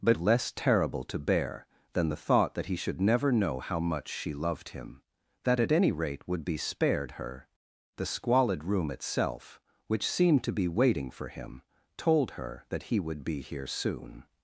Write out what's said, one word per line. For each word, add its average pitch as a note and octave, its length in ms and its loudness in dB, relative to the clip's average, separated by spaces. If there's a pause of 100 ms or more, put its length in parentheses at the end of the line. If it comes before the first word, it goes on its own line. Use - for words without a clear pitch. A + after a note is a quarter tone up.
But G#2 140 4
less G2+ 380 2
terrible D2+ 500 2
to - 140 -6
bear D2 480 0 (260)
than E2+ 160 2
the D2+ 100 0
thought G#2+ 380 2
that E2+ 120 -4
he F#2 80 -2
should E2 260 -4
never A#2+ 300 2
know F2+ 280 2
how E2+ 200 -4
much E2 300 -2
she - 240 -6
loved D#2 360 -4
him, A#1+ 340 -12 (400)
that B2 160 2
at A#2 120 2
any E3 200 4
rate D2+ 360 -2
would F2 160 -2
be D#2 140 -2
spared D2+ 560 -2
her; B1+ 340 -10 (500)
the F#2 100 -4
squalid A#2 560 2
room F2+ 260 0
itself, - 720 -4 (260)
which - 220 -2
seemed E3+ 360 4
to A2 80 -2
be F2+ 140 2
waiting E2+ 440 2
for - 180 -10
him, A#1+ 320 -10 (360)
told D#3+ 340 2
her B1 400 -8
that E2 180 -4
he A2+ 100 2
would D#2 240 -2
be D2 180 -2
here C2+ 260 -6
soon. A#1+ 580 -6 (180)